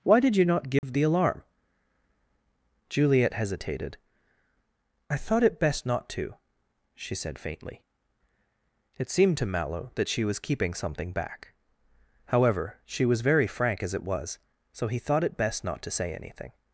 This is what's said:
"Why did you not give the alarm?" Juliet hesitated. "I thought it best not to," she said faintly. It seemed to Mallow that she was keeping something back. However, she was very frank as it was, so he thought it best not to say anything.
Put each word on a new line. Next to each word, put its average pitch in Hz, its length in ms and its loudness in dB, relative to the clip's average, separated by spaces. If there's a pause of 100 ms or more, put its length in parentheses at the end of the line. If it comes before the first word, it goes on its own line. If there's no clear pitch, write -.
"Why 226 160 8
did 247 160 4
you 185 100 6
not 170 260 0
give 135 220 0
the 143 100 2
alarm?" 160 400 2 (1500)
Juliet 139 460 4
hesitated. 95 640 -4 (1120)
"I 143 60 0
thought 226 260 2
it 220 160 4
best 151 260 0
not - 240 -2
to," - 280 -6 (580)
she - 180 -10
said 78 240 -8
faintly. - 480 -12 (1120)
It 131 120 -6
seemed 185 280 4
to 123 80 0
Mallow 85 500 -4
that 107 120 0
she 113 160 -2
was 104 160 -2
keeping 98 340 -2
something 82 380 -6
back. - 420 -8 (760)
However, 113 580 0
she - 200 -2
was 120 160 2
very 139 260 2
frank 120 360 -2
as 92 100 -4
it 90 100 -4
was, 85 340 -6 (340)
so - 160 -4
he 120 120 -4
thought 147 240 0
it - 140 -4
best 110 260 -4
not 82 180 -6
to 85 100 -8
say 87 220 -4
anything. - 380 -14 (220)